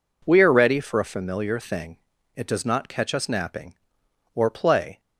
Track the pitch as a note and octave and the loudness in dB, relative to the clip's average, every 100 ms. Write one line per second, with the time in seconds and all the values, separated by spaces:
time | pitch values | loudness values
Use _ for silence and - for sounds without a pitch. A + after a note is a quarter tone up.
0 | _ _ - F3+ F#3+ B2 A#2+ C#3 - A2 | _ _ 2 6 6 6 4 2 -2 -4
1 | G2+ G2+ F#2 F#2+ G#2 A#2 - F2+ D#2+ E2 | -2 -6 -6 -6 -4 -6 -6 -8 -8 -18
2 | _ _ _ - A#2+ G#2 A#2 B2 - - | _ _ _ -12 -6 -4 -2 -4 -4 -6
3 | A2+ C#3+ - A2 E2+ D2+ D2+ _ _ _ | -4 -4 -4 -6 -6 -10 -14 _ _ _
4 | _ _ _ - A2+ - F3 B2 - - | _ _ _ -2 -2 0 2 2 -2 -16
5 | _ | _